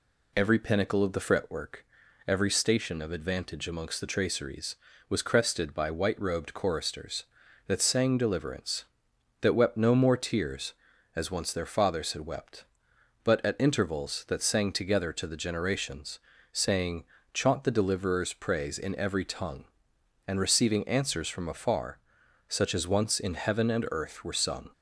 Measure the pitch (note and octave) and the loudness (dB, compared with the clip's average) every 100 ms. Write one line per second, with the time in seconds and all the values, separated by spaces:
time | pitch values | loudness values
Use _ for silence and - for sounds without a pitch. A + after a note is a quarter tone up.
0 | _ _ _ - G2+ A2+ - G#2 F#2+ G2+ | _ _ _ 0 4 2 4 2 2 2
1 | G2 F#2 - F#2+ - D#2 D2 - _ _ | 2 0 2 2 2 -8 -8 -14 _ _
2 | - _ - F#2+ G2+ - - A2+ - E2 | -20 _ -2 2 2 2 2 2 0 -6
3 | D#2 E2+ E2 F#2 F2 D#2+ F2 E2 D#2+ - | -6 -6 -2 -4 -4 -8 -6 -6 -6 -6
4 | - - F#2 - C#2 - - - - - | -4 -2 -2 -4 -6 -8 -10 -12 -18 -20
5 | _ F#2+ - A#2+ - - D#2+ - D#2 E2 | _ -4 2 2 2 -2 -4 -2 -2 0
6 | G2 - G2 E2+ - - G2 D#2 - - | 0 0 -2 -2 -4 -4 -2 -2 -4 -8
7 | - - - _ - - - G2 - B2+ | -8 -10 -10 _ -20 -20 -4 2 2 4
8 | C3 B2 A#2+ F2 C#2+ C2 - - - _ | 2 2 2 0 -4 -8 -6 -8 -8 _
9 | _ _ _ _ A2 G2 A#2+ A2 A2+ B2+ | _ _ _ _ 4 6 4 4 6 6
10 | B2+ B2 - A2+ D2+ C2+ - _ _ _ | 6 4 2 0 0 -4 -10 _ _ _
11 | _ - F2 F2+ E2+ E2+ E2 - G2 E2 | _ -6 -4 -4 -4 -4 -2 2 2 2
12 | D#2 D2 D2+ D2+ - - - _ _ _ | -4 -6 -8 -10 -10 -20 -20 _ _ _
13 | _ _ - A2 G#2 - C#3 C#3 F2+ D2+ | _ _ 2 4 4 2 2 4 0 -2
14 | C#2+ - - - - A2 G2+ - F#2 G2+ | -4 -8 -4 -2 2 2 0 -2 0 0
15 | E2+ - E2+ D#2+ F2 E2+ F2+ G2 - C#2 | 0 -6 -8 -6 -4 -2 -2 -2 -4 -8
16 | D2 - _ - _ - - F#2+ F2 E2+ | -12 -16 _ -20 _ -2 2 2 0 -4
17 | - - _ - C3 C#3 - A2 F#2+ F#2 | -10 -20 _ 0 2 2 2 2 2 2
18 | F#2+ F2+ F2+ - - E2+ C#2+ - F#2+ - | 0 0 -2 -6 -2 -2 -2 -4 -6 -2
19 | G2 G2 F2 - F2+ C2+ - _ _ _ | 0 0 -2 -6 -6 -8 -14 _ _ _
20 | _ _ - F#2+ F#2+ - A#2 G#2 - B2 | _ _ -4 -2 2 4 4 2 0 -2
21 | C#3 - D#2 - E2 - - F#2+ B1 - | 0 -4 -6 -6 -6 -4 -2 -2 -4 -12
22 | _ _ _ _ _ - G#2 F#2 E2+ G2 | _ _ _ _ _ 0 0 0 0 0
23 | A2 - F#2+ E2+ - G#2+ A2+ A#2 - - | 2 -2 -2 -2 -2 0 0 0 -2 -6
24 | - - - - - - - _ | -6 -10 -6 -2 -2 -4 -10 _